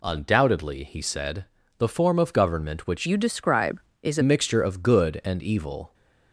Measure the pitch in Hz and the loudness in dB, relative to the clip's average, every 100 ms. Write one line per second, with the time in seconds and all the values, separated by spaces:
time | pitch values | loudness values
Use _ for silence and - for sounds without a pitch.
0 | - 80 73 110 135 87 76 67 71 80 | -4 -6 2 4 4 2 -4 -10 -10 -10
1 | - 73 71 87 - _ _ _ 117 - | -8 -6 -6 -8 -12 _ _ _ -2 2
2 | 175 170 170 - 92 82 76 78 - 87 | 2 2 2 4 2 2 -4 -6 -6 -4
3 | 165 - 233 - - 120 87 - _ _ | -2 -2 -2 -2 0 2 0 -4 _ _
4 | 160 151 135 147 - 113 95 92 104 113 | -4 0 2 2 2 0 0 -2 4 4
5 | 82 - 98 90 80 107 73 69 - _ | 4 -2 -4 -4 -2 -4 -4 -10 -14 _
6 | _ _ _ | _ _ _